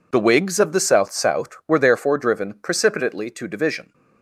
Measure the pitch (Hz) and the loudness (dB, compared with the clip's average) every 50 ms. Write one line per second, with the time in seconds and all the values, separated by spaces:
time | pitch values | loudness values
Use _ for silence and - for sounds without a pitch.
0 | _ _ - 120 104 113 113 143 190 196 175 196 208 160 156 185 - - 123 104 | _ _ -2 2 4 4 4 4 2 0 0 0 0 0 0 -4 2 4 4 2
1 | 98 - - - - 104 71 82 - - - - _ - 160 151 135 127 117 - | 2 0 -4 -2 -2 0 0 -2 -6 -8 -16 -20 _ -2 0 2 4 4 2 2
2 | - 143 147 143 131 120 110 107 101 101 104 _ - - 180 - - 208 214 - | 0 -2 -2 0 0 -2 -2 -2 -4 -10 -10 _ -8 -6 -4 0 0 0 0 0
3 | 131 117 - 92 107 120 _ - 123 101 92 104 151 156 - - - _ _ _ | -4 -4 -4 -6 -10 -10 _ -12 -10 -10 -6 -2 -2 -2 -4 -6 -14 _ _ _
4 | _ _ _ _ | _ _ _ _